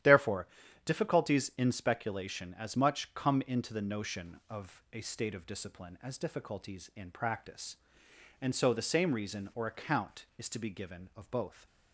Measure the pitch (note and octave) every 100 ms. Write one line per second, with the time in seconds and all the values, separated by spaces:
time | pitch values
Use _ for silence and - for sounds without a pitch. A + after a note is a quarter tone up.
0 | C#3+ C#3 - F#2+ - - - - - D#3+
1 | G#3+ F3 D#3+ C#3+ - - B2 A#2 - A2+
2 | A2 G2 F#2+ - F2+ F2+ A2 B2 C#3 C#3+
3 | - - D3 C3+ C3 B2+ A2+ G#2+ G2+ G#2
4 | G#2+ G2+ E2+ - _ A2 F#2+ - _ A#2
5 | - - A2 F#2+ D#2+ G2+ G2+ - F2 F2+
6 | B2+ C3 E3 C#3 - G2+ - F#2 - -
7 | F2+ - A#2 A2 - - - - _ _
8 | - - - _ C3 B2 C3 A2+ - D#3+
9 | F#3 A#2 G2+ G#2 G2 - A2 - - C#3+
10 | F#2 - - - - A#2 A2 F#2 F2+ F2
11 | F#2 - F#2+ B2 F#2 - - _ _